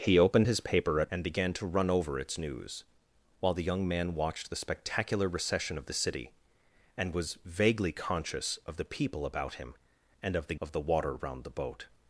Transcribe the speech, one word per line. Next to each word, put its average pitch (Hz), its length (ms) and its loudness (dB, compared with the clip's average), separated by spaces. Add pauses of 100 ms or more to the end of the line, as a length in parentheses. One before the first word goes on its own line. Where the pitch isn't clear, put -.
He 92 160 6
opened 101 300 8
his 117 160 2
paper 80 400 2
at 80 100 0
and 90 120 -4
began 90 300 0
to 101 120 -6
run 92 260 2
over 78 260 2
its 67 220 -6
news, 64 440 -8 (560)
while 92 140 4
the 87 80 -2
young 92 260 0
man 87 280 0
watched 78 340 -2
the - 60 -6
spectacular - 720 -2
recession 87 500 -2
of 69 80 -8
the - 80 -8
city, 69 380 -4 (680)
and 92 160 -2
was 85 320 -4
vaguely 101 460 4
conscious - 760 -4
of 80 120 -8
the 80 80 -4
people 76 380 -4
about 69 320 -4
him, 62 200 -12 (480)
and 92 120 0
of 82 120 0
the 80 120 -2
of 78 100 -6
the 78 100 0
water 73 360 2
round 64 260 -6
the - 80 -10
boat. - 360 -6 (240)